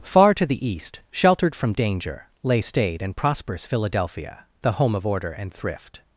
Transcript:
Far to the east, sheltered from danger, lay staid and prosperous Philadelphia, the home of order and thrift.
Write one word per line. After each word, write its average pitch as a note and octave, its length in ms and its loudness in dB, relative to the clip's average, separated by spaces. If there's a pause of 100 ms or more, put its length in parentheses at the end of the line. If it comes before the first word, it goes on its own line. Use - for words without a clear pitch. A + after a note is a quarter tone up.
Far G3 300 8
to F#3+ 120 0
the C3 200 -2
east, G2 340 -6 (120)
sheltered F3+ 440 2
from A2+ 180 0
danger, F#2+ 540 -2 (160)
lay B2 180 2
staid G2 440 0
and F#2+ 140 -6
prosperous C#3 500 -4
Philadelphia, G2+ 800 -4 (180)
the A#2+ 100 2
home A#2 220 2
of F#2+ 120 -4
order F#2 260 -2
and F#2+ 200 -10
thrift. - 480 -10 (160)